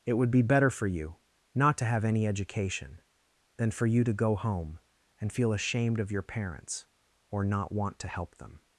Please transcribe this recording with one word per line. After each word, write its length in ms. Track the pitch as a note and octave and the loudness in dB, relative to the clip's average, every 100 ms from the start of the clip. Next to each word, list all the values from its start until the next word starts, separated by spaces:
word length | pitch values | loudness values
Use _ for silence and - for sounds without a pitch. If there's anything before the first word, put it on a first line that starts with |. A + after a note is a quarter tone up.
It 80 | - | 0
would 180 | A#2 B2 | 2 4
be 100 | B2+ | 4
better 280 | A#2 C#3 C3+ | 6 6 4
for 180 | - G2+ | 2 -2
you 300 | F2 D#2 - _ _ _ | -2 -6 -12 _ _ _
not 220 | B2 D3 C#3+ | 2 2 2
to 60 | |
have 200 | A2+ A#2 | 0 2
any 220 | A2 A2 G#2+ | 2 2 0
education, 720 | G2 G2 - F#2+ - C2+ D#2+ _ _ _ _ _ - | -2 -4 -4 -4 -4 -10 -18 _ _ _ _ _ -2
than 140 | A2+ | -2
for 140 | - | 0
you 180 | A#2 A#2 | 2 4
to 80 | A#2+ | 2
go 220 | G#2 A2 | 2 0
home 440 | G#2 A#2 F#2 D#2+ E2 _ _ _ _ | 0 0 -2 -4 -12 _ _ _ _
and 140 | G#2+ | -6
feel 200 | - A#2 | 0 0
ashamed 460 | G#2 - A#2+ A#2 A2+ | 0 -2 -2 0 0
of 120 | G2+ | -2
your 120 | G2+ | -4
parents, 640 | - A#2 G2 D2 - - - _ _ _ _ | -4 -6 -6 -8 -10 -12 -12 _ _ _ _
or 120 | G#2 | -2
not 320 | G2+ G2+ G2 | 0 0 -2
want 260 | G#2 G2+ - | -2 -4 -6
to 60 | |
help 320 | - - E2+ - | -10 -8 -8 -12
them. 240 | - D#2+ _ | -20 -20 _